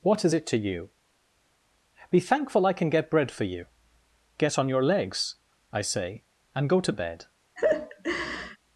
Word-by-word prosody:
What 210 +1 +3
is 165 -2 +5
it 160 -1 +1
to - - +2
you? 95 -6 -4 1.2
Be 180 - +8
thankful 250 +1 +2
I 195 - +5
can 175 -3 0
get 155 0 +2
bread 155 -6 +3
for - - -4
you. 90 -3 -6 0.7
Get 150 -1 +2
on 135 -1 +2
your 130 0 +2
legs, 135 - +1 0.4
I - - -2
say, - - -3 0.3
and 135 +1 0
go 185 0 +5
to 180 -2 0
bed." 85 - -6
155 Hz, 160 wpm, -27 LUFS, 125-185 Hz, 1.2 s, Be